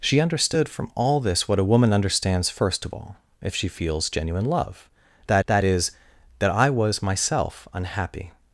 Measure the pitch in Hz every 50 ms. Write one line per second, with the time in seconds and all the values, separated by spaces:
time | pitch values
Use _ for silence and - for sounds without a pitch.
0 | - - 135 143 160 165 165 147 - - - 160 151 - - - - - _ -
1 | 120 135 147 147 127 101 87 - - - 101 98 95 95 113 120 123 113 101 101
2 | 98 95 - - - 95 92 90 90 - - - 107 95 - - - - - -
3 | - - 98 - _ _ _ _ - 98 - - - 90 - - 87 80 78 78
4 | - - - 85 78 80 85 92 104 135 170 165 - - 92 - - _ _ _
5 | _ _ _ _ - - 107 98 95 - 110 101 95 95 92 87 85 - - _
6 | _ - _ _ - - - - 101 98 87 104 127 143 139 117 110 107 104 -
7 | - 98 95 - - - 160 131 - - - - - - - 92 90 87 - 104
8 | 92 - - 87 90 85 - _ _ _